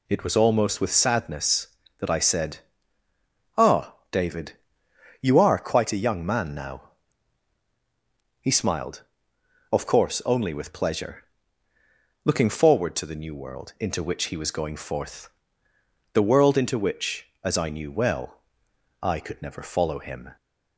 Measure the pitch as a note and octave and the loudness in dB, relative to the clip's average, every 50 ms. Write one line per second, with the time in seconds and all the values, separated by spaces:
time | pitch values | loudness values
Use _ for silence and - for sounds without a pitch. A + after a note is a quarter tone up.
0 | _ _ G2+ - - F2+ - A2 A2+ A2+ A2 A2 G#2 G2+ - - F#2+ F#2 - - | _ _ -4 -2 -2 0 4 4 4 6 4 4 0 0 0 -2 -2 0 0 2
1 | - B2+ A#2+ A#2 - - D#2 D2 - - - - - _ _ _ _ _ _ _ | 2 2 2 0 -2 -4 -8 -6 -2 -2 -2 -2 -4 _ _ _ _ _ _ _
2 | - F2 E2 D#2+ - - - F2 D#2 D#2 C#2+ - _ _ _ _ _ _ _ _ | -2 -2 0 0 0 0 0 0 -2 -4 -8 -14 _ _ _ _ _ _ _ _
3 | _ _ _ _ _ _ _ _ _ _ _ - A3+ G#3 A#2+ D#2 C#2 - - _ | _ _ _ _ _ _ _ _ _ _ _ 4 6 6 6 4 0 -6 -20 _
4 | _ _ - G2 F2+ F2 - E2+ D2+ - - _ _ _ _ _ _ _ _ _ | _ _ -2 -2 -2 -2 -4 -8 -10 -12 -16 _ _ _ _ _ _ _ _ _
5 | - - - _ - B2+ B2+ D#3+ G#3 F#3+ A2+ F2 - - - B2 A2+ - A2+ G2+ | -20 -20 -16 _ 2 6 6 8 8 6 4 2 0 2 2 2 2 2 -2 -2
6 | G2+ A#2+ G#2+ F2 E2 F2+ A2+ A#2+ F#2 D2+ C#2+ C#2+ C#2 C2+ C2+ - - _ _ _ | 0 0 -2 -2 -2 -2 -2 -2 -2 -4 -6 -8 -8 -10 -10 -12 -16 _ _ _
7 | _ _ _ _ _ _ _ _ _ _ _ _ _ _ _ _ _ _ _ _ | _ _ _ _ _ _ _ _ _ _ _ _ _ _ _ _ _ _ _ _
8 | _ _ _ _ _ _ _ _ _ C3+ B2+ - - G#2 E2+ D2 B1+ C2 - - | _ _ _ _ _ _ _ _ _ 0 0 2 2 0 0 0 -6 -10 -12 -16
9 | _ _ _ _ _ _ _ _ _ _ _ _ _ _ - G#2+ - - - A#2+ | _ _ _ _ _ _ _ _ _ _ _ _ _ _ 0 0 2 4 4 4
10 | F#2+ E2+ - - - - B2 B2 A2 F2 D2+ C#2+ C#2+ - - - F#2 E2 D#2+ - | 4 2 -2 -6 -2 0 0 0 0 -4 -4 -6 -10 -10 -6 -4 -4 -2 -2 -4
11 | - - - - _ _ _ _ _ _ _ _ _ _ _ _ _ _ _ _ | -8 -10 -12 -18 _ _ _ _ _ _ _ _ _ _ _ _ _ _ _ _
12 | _ _ _ _ _ D3+ D3 - B2+ G#2+ - - - D#3+ D3 G2+ F2 D#2+ - - | _ _ _ _ _ 0 2 2 2 0 2 4 6 6 6 6 2 -4 -4 -6
13 | - D2+ D#2+ D#2 D#2 D#2+ D2+ C#2 C2+ C2 C2 B1+ - - - _ A2+ G2+ - F#2 | -8 -6 -8 -8 -8 -10 -10 -10 -10 -12 -12 -12 -14 -16 -10 _ -6 -6 -4 -4
14 | E2 D#2+ - - - - F2+ D#2+ D#2 - - - D#2 D2+ D#2 D2+ - - E2 D2 | -4 -4 -4 -4 -4 -6 -6 -6 -6 -6 -4 -4 -6 -6 -6 -10 -8 -6 -6 -6
15 | C#2+ - - - - - _ _ _ _ _ _ _ _ _ _ _ _ _ _ | -6 -8 -12 -18 -20 -20 _ _ _ _ _ _ _ _ _ _ _ _ _ _
16 | _ _ _ A2+ G#2 G2+ B2+ C#3 C#3+ C#3+ C3+ C3+ B2+ - C3+ A2+ G2 F2+ - - | _ _ _ 2 4 6 6 6 6 6 4 2 0 0 -2 -2 -2 -2 -2 -2
17 | - - - - - _ _ _ - F#2+ - F2+ E2 D#2 D2+ D#2 D2+ D2 C#2+ F#2+ | -6 -8 -8 -10 -14 _ _ _ -6 -2 -2 -2 -2 -4 -6 -6 -8 -6 -4 -2
18 | A#2+ A#2+ E2 C2 B1 - - _ _ _ _ _ _ _ _ _ _ _ _ _ | 0 0 0 -2 -6 -10 -14 _ _ _ _ _ _ _ _ _ _ _ _ _
19 | - F#2 E2 D2+ - - - - D2+ C#2+ - - - - - F2+ F2 D#2+ D2 C2+ | -2 -2 -2 -2 -6 -10 -12 -10 -10 -12 -10 -12 -16 -4 0 0 0 0 -2 -8
20 | - D#2 C2 A#1+ B1+ C#2 - _ _ _ _ _ _ _ _ | -8 -10 -12 -12 -12 -18 -20 _ _ _ _ _ _ _ _